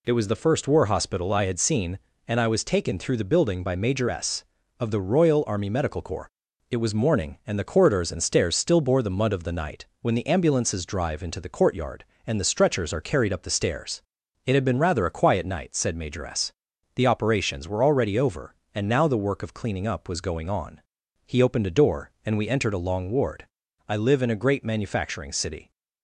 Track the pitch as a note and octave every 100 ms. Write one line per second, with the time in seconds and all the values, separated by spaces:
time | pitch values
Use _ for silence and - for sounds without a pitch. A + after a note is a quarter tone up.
0 | - A#2+ G2+ A2 D#3+ D#3 - D3+ G#2+ F#2+
1 | - F#2 F2+ G2+ F#2+ F#2 - D3 F2 F#2+
2 | _ _ - A#2+ A2+ A2 - G3 - F#2+
3 | - B2 G2 E3+ B2 F#2 F#2 F2+ A2+ C3+
4 | A#2+ E2+ - - _ _ _ _ A#2 G#2
5 | F#2 C3 E3 D3+ - G#2 G2+ A#2 C3+ F2+
6 | - D#2 - _ _ _ _ A#2+ A2+ G#2+
7 | C3+ C#3 D2+ - - G#2 F#2+ F#3 F3 G2
8 | E2+ E2 - D#3 F2+ - - E3+ C3 C3
9 | G#2 F#2 A2 F#2+ E2+ E2+ D2+ - - _
10 | A#2+ A#2 B2 F3+ E3 C3 A#2 G2 F2 G2
11 | E2+ D#2 E2+ F#2 E2+ - F#3+ F#2 C#2 B1
12 | - _ - A2 F2+ - F#3+ - D#2+ E2
13 | - D3 G#2+ F#2 D#2+ - G#2 C2 - -
14 | _ _ _ _ - C#3 C3 B2 E3+ C#3
15 | F2 - E3 G#2 E2 F2 B1+ - - E2+
16 | D#2 C#2+ - - - _ _ _ _ -
17 | B2 A2+ A2 G#2+ - C#2+ D#2 G#2 C#3 C#3
18 | A2 G2+ C#3 E2 B1+ _ _ G#2+ G2+ B2
19 | D#3+ A#2 G2+ F#2+ - - A#2+ F#2+ G#2 F2+
20 | - E2+ F#2 E2 D#2+ G2+ C#2+ D#2 _ _
21 | _ _ _ B2 B2 A#2+ G2 E2+ C3 D2+
22 | - _ - G#2+ G#2+ C3+ A2+ F#2+ F2+ F#2
23 | F2+ B2+ F2+ - - _ _ _ - G#2+
24 | A2+ C#3+ B2 G#2+ B2 C#3 A2+ A2 G2 -
25 | E2+ - C#2+ - E2 D#2 - _ _ _